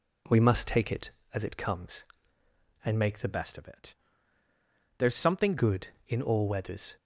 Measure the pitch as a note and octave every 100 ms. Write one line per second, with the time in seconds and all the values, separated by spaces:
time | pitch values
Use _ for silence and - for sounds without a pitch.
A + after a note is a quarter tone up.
0 | _ _ - A#2 A#2+ A2 - A#2+ A2 -
1 | - _ _ A2+ A2 - - F2+ F2 -
2 | - _ _ _ _ _ _ _ - G#2+
3 | G#2+ G#2 G2 F2+ - - - - - _
4 | _ _ _ _ _ _ _ _ _ _
5 | B2 - E3+ F#3 G3+ E3+ A2+ F#2+ - _
6 | _ A#2+ - A2 G#2 G2+ - F#2 - -